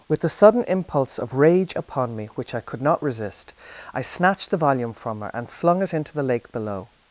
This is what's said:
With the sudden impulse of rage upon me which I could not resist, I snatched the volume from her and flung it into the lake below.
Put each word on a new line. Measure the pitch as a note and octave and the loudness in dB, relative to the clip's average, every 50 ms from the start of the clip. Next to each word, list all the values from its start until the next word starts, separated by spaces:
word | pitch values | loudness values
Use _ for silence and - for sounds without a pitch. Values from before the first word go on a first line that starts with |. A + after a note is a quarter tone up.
| _ | _
With | _ D#3 - | _ -2 0
the | - D#3+ | 0 0
sudden | - - G3+ G#3+ A3 A#3+ - | 4 8 8 8 8 6 0
impulse | - F#3 F#3+ F3 - - C#3+ C3+ - - | 0 -2 -2 -2 -2 0 -2 0 0 -2
of | - - A2+ B2+ | -6 -6 -4 2
rage | C3 C#3+ E3 F3 F#3 F#3+ F3 - | 4 6 6 6 4 2 0 -4
upon | - - - - C#3 B2+ A#2 A#2 | -8 -8 -6 -4 -4 -2 -2 -4
me | A2 G#2+ G#2 - | -8 -10 -8 -8
which | - B2 - - | -8 -8 -6 -6
I | A#2 | -8
could | - - - A2+ | -8 -8 -8 -2
not | C3 D3 E3+ - | 0 0 0 2
resist, | - C#3+ A#2+ A2 G#2+ G2 - - - - - _ - - - - - - - | 0 -4 -2 -2 -6 -6 -6 -8 -10 -10 -14 _ -20 -20 -18 -18 -18 -8 -6
I | C3+ | -4
snatched | B2+ - - - F3 F#3+ G3 - - - | -2 -2 0 2 2 2 2 0 -2 -2
the | G3+ | 0
volume | E3+ D#3+ C#3+ C3+ B2+ A#2+ A#2 A2 | 2 2 2 2 2 -2 -6 -8
from | - - A#2+ A2 G#2+ | -8 -8 -8 -6 -6
her | G#2 - - | -8 -8 -8
and | A#2 A#2+ - | -8 -10 -8
flung | - - - E3+ F3 F#3 | -10 0 2 2 2 2
it | G3 F3+ E3+ | 0 -2 -2
into | D#3 D3+ - - | -4 -4 -4 -4
the | D3 C#3 | -4 0
lake | B2+ B2 A#2+ - - | 0 0 -2 -2 -6
below. | - A#2+ A2 G#2+ G2+ F#2+ F#2 - _ _ _ _ | -8 -6 -6 -4 -6 -6 -8 -12 _ _ _ _